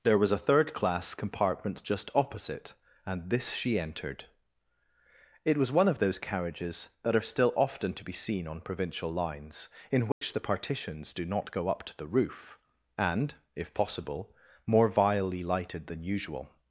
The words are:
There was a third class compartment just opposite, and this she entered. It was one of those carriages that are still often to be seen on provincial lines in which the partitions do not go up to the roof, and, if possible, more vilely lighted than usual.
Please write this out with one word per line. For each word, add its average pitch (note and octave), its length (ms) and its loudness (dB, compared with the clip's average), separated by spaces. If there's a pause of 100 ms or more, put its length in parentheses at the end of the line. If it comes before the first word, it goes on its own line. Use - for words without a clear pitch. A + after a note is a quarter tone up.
There A2 140 6
was G2 140 6
a G2+ 60 4
third D3+ 360 4
class F2+ 400 0
compartment G2 720 -2
just - 320 -2
opposite, - 580 -2 (320)
and F2+ 240 -4
this A#2+ 240 2
she A#2 260 0
entered. D#2 460 -6 (1200)
It D#3 120 4
was C3 140 2
one F3 160 6
of G3 120 2
those G2 180 4
carriages F2 720 -4 (140)
that A2+ 120 2
are A2 120 2
still B2 280 2
often A#2 380 0
to - 100 -10
be - 80 -8
seen F#2 360 2
on D#2+ 140 -8
provincial F2 500 -4
lines D#2 580 -4 (220)
in B2 160 2
which - 260 -2
the - 80 -2
partitions F2+ 720 -4
do F2 120 -4
not G2 260 -4
go F2 160 -2
up - 160 -2
to - 140 -10
the D2+ 100 -10
roof, F#2 500 -2 (400)
and, G#2 380 0 (200)
if - 200 -8
possible, D#2+ 580 -4 (320)
more A2 240 6
vilely G2 540 2
lighted F2 420 -2
than E2 180 -8
usual. E2 480 -4 (180)